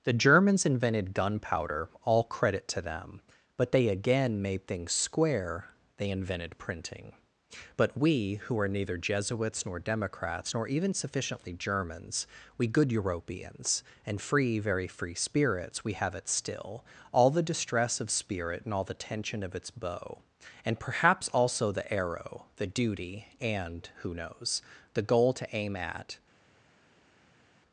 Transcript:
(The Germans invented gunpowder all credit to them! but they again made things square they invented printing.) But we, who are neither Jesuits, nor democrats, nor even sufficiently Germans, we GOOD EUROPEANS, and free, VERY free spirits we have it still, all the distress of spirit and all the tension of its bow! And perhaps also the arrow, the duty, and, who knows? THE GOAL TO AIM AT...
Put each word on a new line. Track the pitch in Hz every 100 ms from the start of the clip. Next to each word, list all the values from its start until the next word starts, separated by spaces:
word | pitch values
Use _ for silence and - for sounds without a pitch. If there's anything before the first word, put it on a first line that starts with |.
(The | -
Germans | 120 139 160 196 196
invented | 165 127 120 113 92
gunpowder | 98 95 107 - 82 78 76 82 -
all | - 113
credit | - - 113 98 -
to | -
them! | 85 80 - 95 _ _ _ -
but | 123
they | 135 117
again | 98 123 131 127 104
made | 98 95
things | - 92 85
square | - - - 160 123 87 85 - _ _ -
they | 101
invented | 95 92 87 85 -
printing.) | - 85 - - - - _ _ _ - - -
But | 113
we, | - 151 143 101 104
who | - 113
are | 101
neither | 101 95 90
Jesuits, | 87 101 101 113 110 -
nor | 107 87
democrats, | 95 110 95 - 87 85 -
nor | 117 110
even | 143 196
sufficiently | 185 139 139 123 123 -
Germans, | 87 - 98 85 82 98 - - - - -
we | 120
GOOD | 151 147
EUROPEANS, | 113 95 87 - 92 - - 120 - - - -
and | 104
free, | - 143 127 110
VERY | 104 92 90
free | - 87 87
spirits | - 147 139 92 - -
we | 113
have | 101 98 87
it | -
still, | - - - - 110 - - -
all | 135 127
the | 160
distress | 165 160 - 117 120 -
of | 113
spirit | - - 92 85 85
and | 117
all | 98 95
the |
tension | - - 107 104 107
of | 95
its | 87 -
bow! | - 90 87 - - _ _ - -
And | 117 110
perhaps | - - 165 196 -
also | 127 123 - 107
the | 95 -
arrow, | 104 90 85 - - - -
the | 98
duty, | 110 117 95 90 101 - _
and, | 117 104 85 85 - -
who | 95
knows? | 85 80 - - - - - _
THE | -
GOAL | 107 120 123
TO | 127 117 113
AIM | 104
AT... | 98 85 87 - - _ _ _ _ _ _ _ _ _ _ _ _ _ _ _